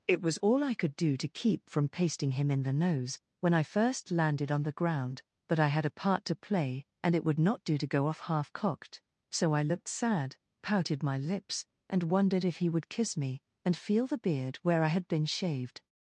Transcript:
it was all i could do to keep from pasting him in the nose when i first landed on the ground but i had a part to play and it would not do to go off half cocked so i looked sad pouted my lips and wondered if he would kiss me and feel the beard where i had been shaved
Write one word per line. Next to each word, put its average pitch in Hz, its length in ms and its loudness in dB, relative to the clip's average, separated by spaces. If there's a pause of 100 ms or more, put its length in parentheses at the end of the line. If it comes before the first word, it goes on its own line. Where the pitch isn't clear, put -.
it 175 140 2
was 165 180 0
all 247 260 2
i 277 100 -2
could 151 220 -2
do 147 220 0
to 156 100 -4
keep - 420 -2
from 143 200 2
pasting 151 440 -2
him 143 180 0
in 135 120 0
the 131 100 -2
nose 143 460 0 (220)
when 175 120 2
i 160 100 4
first 233 480 -2
landed 151 400 0
on 147 120 0
the 147 140 -4
ground 139 460 -2 (240)
but 160 120 2
i 151 80 6
had 147 180 0
a 185 60 0
part 196 340 0
to 165 100 -4
play 139 500 -2 (180)
and 170 120 2
it 165 100 0
would 156 140 2
not 190 260 2
do 151 120 0
to 143 100 -2
go 139 200 0
off 156 140 -4
half 156 320 -2
cocked - 480 -6 (280)
so 160 240 0
i 147 100 2
looked 165 260 -2
sad 170 480 -2 (240)
pouted 165 420 0
my 139 140 0
lips 156 500 -6 (220)
and 175 220 0
wondered 190 340 2
if 175 120 0
he 175 120 0
would 160 200 -2
kiss - 280 -4
me 135 240 -4 (240)
and 180 100 2
feel 226 320 0
the 285 100 -4
beard 131 460 -2
where 170 200 2
i 156 60 2
had 175 180 0
been 156 180 0
shaved 143 560 -4 (220)